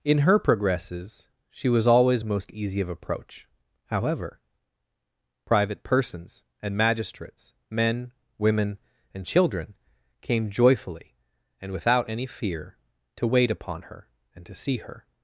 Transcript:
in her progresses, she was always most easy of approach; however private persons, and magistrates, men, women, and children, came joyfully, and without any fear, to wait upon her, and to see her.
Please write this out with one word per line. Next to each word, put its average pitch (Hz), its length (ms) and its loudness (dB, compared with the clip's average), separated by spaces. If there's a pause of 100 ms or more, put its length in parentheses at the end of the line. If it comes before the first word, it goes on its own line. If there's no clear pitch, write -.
in 147 160 4
her 180 200 4
progresses, 92 880 -2 (220)
she - 200 -2
was 117 180 4
always 123 380 6
most 104 280 -4
easy 98 280 -4
of 90 100 -2
approach; - 580 -8 (380)
however 110 540 -4 (1040)
private 104 360 0
persons, - 640 -4 (180)
and 101 160 -4
magistrates, - 760 -4 (180)
men, 117 400 -2 (260)
women, 104 400 0 (340)
and 98 140 -10
children, 113 480 0 (480)
came 113 260 -2
joyfully, 110 680 2 (440)
and 95 120 -8
without 117 360 0
any 113 160 -6
fear, 90 520 -8 (400)
to 120 100 -4
wait 123 240 2
upon 90 320 -6
her, - 260 -18 (280)
and 85 100 -18
to 95 80 -14
see 131 240 -4
her. - 280 -14 (180)